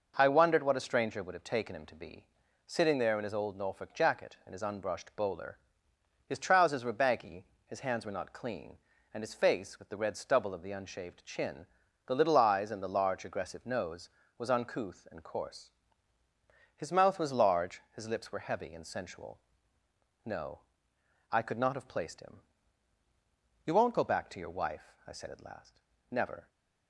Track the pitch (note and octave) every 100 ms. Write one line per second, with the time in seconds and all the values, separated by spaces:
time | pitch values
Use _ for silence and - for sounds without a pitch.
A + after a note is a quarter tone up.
0 | _ - C#3 C#3+ E3+ D#3+ C#3 C3 - B2+
1 | A2 G#2 F2+ F2 - A#2 - E2+ D2+ D#2
2 | - - _ _ _ _ - - D#3+ C#3
3 | A2+ G#2+ G#2 G#2 G#2 F#2+ G2 - F#2+ -
4 | D#3+ B2+ - - - F#2 G#2 G2+ F#2+ E2+
5 | - - G#2 E2+ - - _ _ _ _
6 | _ _ _ C3 - F#3 E3 C#3+ A#2+ A2
7 | C3+ A2+ G2+ E2+ - _ _ A2 C3+ A#2
8 | G#2 G2 E2 - B2+ F2+ A#1 - _ _
9 | _ A2 A2 - F#3+ G2+ G2 - - G2+
10 | G#2+ G2+ - C3 G#2 F2+ F#2 G2 F#2+ -
11 | F2+ - - - B2 C#2+ E2+ _ _ _
12 | - C3 D#3+ D3+ A2 G2 G#2+ G2+ F#2+ G2
13 | F#2+ F#2 F#2+ G2 F#2 F2 A#2 B2 F2 F2
14 | - _ _ _ A#2+ B2 A#2 - G2 -
15 | - E2+ - G#2+ C#2+ - - _ _ _
16 | _ _ _ _ _ _ _ _ D3 F3+
17 | F#3+ F#3 D#3 B2 G#2 F2 F2+ - _ -
18 | A2 A2 - G2+ - G#2+ D2+ E2 E2 G#2+
19 | F2+ - - - _ _ _ _ _ _
20 | _ _ A#2 F#2+ C#2+ D2 _ _ _ _
21 | _ _ _ A2+ - A2+ C3 C#3 - -
22 | E2 - - - _ _ _ _ _ _
23 | _ _ _ _ _ _ - F3+ A#3+ G3+
24 | B2 G2 - G2+ E2 F2+ D#2+ D2+ - _
25 | - - - C#2 - - - _ _ _
26 | _ B2 G#2 - _ _ _ _